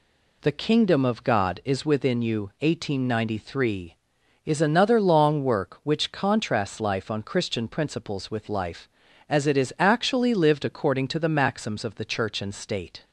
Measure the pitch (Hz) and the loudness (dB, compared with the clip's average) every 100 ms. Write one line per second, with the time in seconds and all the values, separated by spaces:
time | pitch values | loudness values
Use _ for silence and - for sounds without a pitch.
0 | _ _ _ _ 151 - - 226 208 151 | _ _ _ _ -4 -4 2 4 4 4
1 | 127 113 - 110 92 90 - 135 151 147 | 2 0 2 2 2 -2 -4 -2 0 2
2 | 139 120 117 110 101 _ 147 165 - 135 | 2 0 0 -2 -4 _ 0 0 -2 -2
3 | 127 117 110 110 - 135 123 98 85 _ | 0 0 -2 -4 -6 -2 -2 -2 -10 _
4 | _ _ _ _ - 151 151 160 208 233 | _ _ _ _ -6 0 2 4 4 4
5 | 190 156 147 151 131 107 92 - 147 147 | 6 6 4 2 0 0 -2 -8 -4 -2
6 | - - 196 214 - 120 98 - 107 98 | -4 -2 0 0 0 -2 -2 -2 -2 -2
7 | - 110 - 185 - 123 113 - 202 - | -2 -6 -2 -4 -4 -6 -6 -4 -4 -6
8 | - 98 - 110 - 104 87 85 - _ | -8 -10 -6 -10 -6 -4 -4 -8 -18 _
9 | _ _ - 147 143 139 127 - 185 233 | _ _ -2 0 2 0 -2 2 2 2
10 | - 254 247 220 151 147 - - 151 131 | 0 0 0 4 4 2 -2 -2 0 0
11 | 131 165 160 151 127 - 120 104 113 - | -2 -2 0 2 0 -2 -8 -6 -8 -8
12 | 107 - 110 - 101 101 - 104 85 - | -8 -4 -4 -4 -8 -10 -6 -6 -6 -16
13 | _ | _